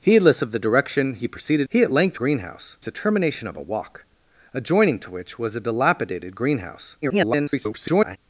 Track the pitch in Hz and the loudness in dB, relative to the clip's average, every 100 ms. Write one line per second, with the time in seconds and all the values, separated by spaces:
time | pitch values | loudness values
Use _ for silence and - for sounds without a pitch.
0 | - 220 175 131 123 110 110 123 - - | 6 8 8 4 0 -2 2 2 2 -2
1 | 135 113 120 - - 151 135 233 240 135 | -2 -4 -8 -8 -2 0 2 2 4 2
2 | 185 - 131 143 90 - - - - - | 2 0 -2 -2 -6 -16 -20 -14 -12 -4
3 | 214 208 160 - 107 76 73 104 - - | -2 0 0 -4 -10 -10 -6 -6 -6 -18
4 | _ _ _ _ _ 135 110 185 208 110 | _ _ _ _ _ -8 0 4 4 2
5 | - 90 90 - 113 113 110 113 143 175 | -6 -12 -12 -6 -6 -4 -4 2 2 2
6 | 95 90 92 95 131 139 87 - - - | -4 -6 -8 -4 -2 -2 -6 -16 -20 -6
7 | 143 202 214 147 143 135 - - - 180 | -2 0 2 0 0 -4 -4 -8 0 2
8 | 214 - | 0 -4